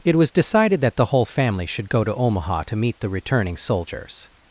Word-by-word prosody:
It 170 Hz, -1 st, +3 dB
was 165 Hz, -1 st, +4 dB
decided 205 Hz, +1 st, +3 dB
that 130 Hz, -4 st, +1 dB
the 125 Hz, -, +3 dB
whole 125 Hz, -1 st, +2 dB
family 105 Hz, -, -2 dB
should 100 Hz, -, -4 dB
go 110 Hz, +2 st, +1 dB
to 110 Hz, -1 st, -3 dB
Omaha 95 Hz, -9 st, -1 dB
to 110 Hz, -, -8 dB
meet 115 Hz, +1 st, -2 dB
the 105 Hz, -, -3 dB
returning 95 Hz, -2 st, -2 dB
soldiers. 95 Hz, -9 st, -4 dB
115 Hz, 215 wpm, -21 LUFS, 95-135 Hz, -, was